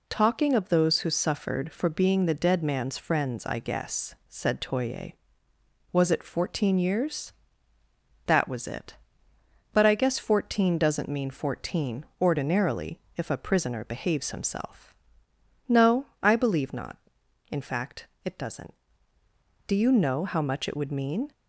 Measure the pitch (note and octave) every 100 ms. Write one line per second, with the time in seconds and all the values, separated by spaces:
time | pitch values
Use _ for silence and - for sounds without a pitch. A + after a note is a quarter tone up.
0 | _ - G#3+ B3 D4 B3 F#3 E3 D#3+ -
1 | E3 - - D3 - C3 D3 - F3 D#3
2 | F#3 F#3+ F3+ D3+ F3 F3+ D#3 C3+ B2 -
3 | - D#3+ C3+ A#2+ - A#2+ - - - -
4 | - - _ - C#3+ B2+ - B2+ A#2+ G#2+
5 | - _ _ _ _ _ _ _ _ F3
6 | F3 E3+ - - F3 - G3 F#3+ F3+ G3+
7 | D4+ - - _ _ _ _ _ _ _
8 | _ _ - D#3 - B2 - A2 - -
9 | _ _ _ _ _ _ _ G#3+ G#3+ G#3+
10 | C4 - - G#3 - - F#3 E3 D#3 D3+
11 | - C#3+ C3+ - D3 - - E3+ C#3 A#2
12 | - _ F3+ D3+ C#3 F#3+ F3+ G2+ D#2 E3+
13 | _ - - C#3 - F#3 D#3+ A#2 - A#2+
14 | F#3 D#3 - - - - - - - _
15 | _ _ _ _ _ _ - A#3 A3+ B3
16 | C#4+ _ G3+ A#3 A#3+ E3+ C3+ B2+ G#1+ -
17 | _ _ _ _ _ C#3+ - B2 B2+ -
18 | - _ - - A#2 - - _ _ _
19 | _ _ _ _ _ _ - G3 A#3 B3+
20 | D3 C3 F3+ E3+ C#3+ C3+ - D3 C#3 C#3
21 | C3+ E3+ D4 _